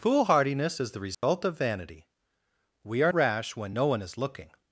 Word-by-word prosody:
Foolhardiness 165 - +3
is 125 -5 -4
the 110 - -9
result 100 - -1
of 180 -5 -2
vanity; 90 - -4 0.8
we 115 +7 0
are 170 - +6
rash 125 -6 +1
when 105 -1 -8
no 130 +6 +2
one 125 -8 0
is 90 +4 -12
looking. 135 +1 -7
130 Hz, 180 wpm, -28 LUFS, 105-155 Hz, 0.8 s, are